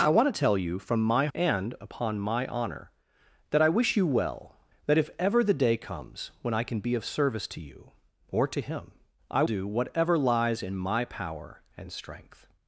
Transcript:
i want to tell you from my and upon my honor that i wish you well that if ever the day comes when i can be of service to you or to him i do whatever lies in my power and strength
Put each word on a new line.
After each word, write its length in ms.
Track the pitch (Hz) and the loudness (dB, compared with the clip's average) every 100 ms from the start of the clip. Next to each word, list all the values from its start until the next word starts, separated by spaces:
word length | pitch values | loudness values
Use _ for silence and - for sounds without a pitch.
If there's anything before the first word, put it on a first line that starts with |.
i 80 | 156 | 6
want 240 | 170 277 | 4 4
to 60 | 208 | 2
tell 180 | 131 101 | 2 4
you 220 | 87 90 | 0 -4
from 240 | - 117 | 0 2
my 240 | 110 120 147 - | 4 2 2 0
and 400 | 175 101 101 - | 0 0 -2 -8
upon 360 | 104 - 113 104 | -14 -4 -2 -2
my 300 | 101 117 127 | 0 -2 -2
honor 440 | 120 113 - - _ _ _ _ _ _ | -4 -4 -6 -14 _ _ _ _ _ _
that 120 | 147 | 4
i 60 | 156 | 4
wish 300 | 185 240 214 | 4 2 2
you 100 | 180 | 2
well 480 | 120 85 57 - - _ _ - | 2 0 -4 -14 -20 _ _ 2
that 120 | 151 | 2
if 120 | 151 - | 2 -2
ever 240 | 190 233 | 0 2
the 100 | 208 | 2
day 220 | 151 123 117 | 2 2 2
comes 560 | - 82 55 55 - _ | -2 -10 -10 -14 -16 _
when 120 | 120 | -2
i 100 | 110 | -2
can 160 | 117 113 | -2 -4
be 140 | 113 120 | 0 -2
of 80 | |
service 420 | - - 143 110 - | -2 0 0 0 -8
to 120 | - | -10
you 320 | 76 - - _ _ _ _ | -12 -16 -20 _ _ _ _
or 180 | 98 - | -2 0
to 140 | 143 | -2
him 320 | - 156 - - _ _ _ | -6 -8 -10 -20 _ _ _
i 140 | 127 | 0
do 240 | 156 101 98 | 2 0 -2
whatever 500 | 107 127 160 165 170 | -2 -2 0 2 2
lies 460 | 131 117 117 113 | 4 2 2 0
in 140 | 95 95 | -4 -2
my 280 | 92 113 | 0 -2
power 560 | 123 - 87 78 76 - _ - | -4 -6 -6 -6 -12 -18 _ -16
and 160 | 90 | -12
strength 560 | - - 80 - - _ _ | -12 -12 -16 -18 -20 _ _